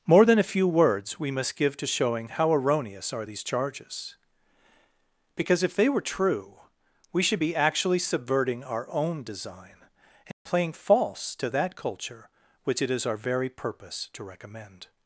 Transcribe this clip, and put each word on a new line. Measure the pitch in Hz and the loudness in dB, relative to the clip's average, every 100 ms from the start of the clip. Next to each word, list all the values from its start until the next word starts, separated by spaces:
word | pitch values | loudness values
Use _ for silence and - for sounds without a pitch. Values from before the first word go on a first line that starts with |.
| - | 8
More | 175 | 8
than | 220 226 | 10 6
a | |
few | - 190 185 | 2 2 2
words | 165 156 101 101 - | 6 4 4 -4 -8
we | 147 | -4
must | 131 127 - | -4 -4 0
give | 143 139 | 0 0
to | 143 | -6
showing | - 127 117 113 | 0 0 0 -6
how | - 160 | 0 2
erroneous | 151 131 151 113 98 - | 4 2 0 -2 -10 -8
are | 120 | -8
these | 110 104 | -8 -8
charges; | - 123 135 - - - - - _ _ _ _ _ _ _ _ _ _ _ | -4 -2 -2 -6 -14 -14 -14 -18 _ _ _ _ _ _ _ _ _ _ _
because | - 170 175 | -8 0 2
if | 175 | 2
they | - 247 | 2 2
were | 262 - | 2 -4
true, | - 190 117 95 - - _ _ _ _ | -2 0 0 -6 -20 -20 _ _ _ _
we | 175 | -2
should | 190 190 | 0 0
be | 160 | 0
actually | 160 151 - 185 180 | 2 2 2 0 0
subverting | - 156 123 135 127 120 | 0 -4 0 2 2 -2
our | 139 117 131 | -6 -6 -4
own | 160 160 160 | -2 -2 -4
design, | 117 98 107 90 92 - _ _ _ _ - | -8 -10 -12 -14 -20 -20 _ _ _ _ -20
and | - | -20
playing | - 175 170 | -2 -2 -2
false | - - 220 147 - - - | -6 2 4 4 -6 -12 -6
to | 127 | -2
that | 131 180 - | -2 -2 -4
culture | 131 95 - 117 - _ _ _ | -8 -6 -14 -14 -20 _ _ _
which | - 127 | -4 -2
it | 131 | -2
is | 127 127 | -2 -2
our | 107 | -4
very | 120 127 131 | -2 -2 -4
purpose | - 123 - 90 - - | -6 -8 -8 -14 -12 -12
to | - | -12
recommend. | 98 92 104 110 104 92 - _ | -16 -14 -16 -16 -18 -20 -20 _